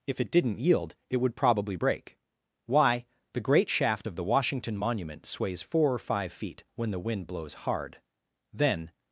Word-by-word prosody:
If 135 - -3
it 125 - -1
didn't 125 - +3
yield 165 +8 +2 0.2
it 130 - +2
would 125 -1 +1
probably 105 -6 +2
break. 90 - -2 0.5
Why, 120 -2 +4 0.3
the 125 - -2
great 145 - +5
shaft 110 -7 +1
of 110 - -5
the 90 - -5
Washington 120 +2 +1
Monument 100 -8 -4
sways 90 -2 -2
four 150 - +2
or 125 - -1
five 100 -5 -3
feet - - -9
when 115 -2 -2
the 90 -2 -4
wind 105 -5 -3
blows 80 -4 -6
hard." - - -3 0.5
Then 80 0 +1
115 Hz, 180 wpm, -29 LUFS, 95-130 Hz, 0.5 s, great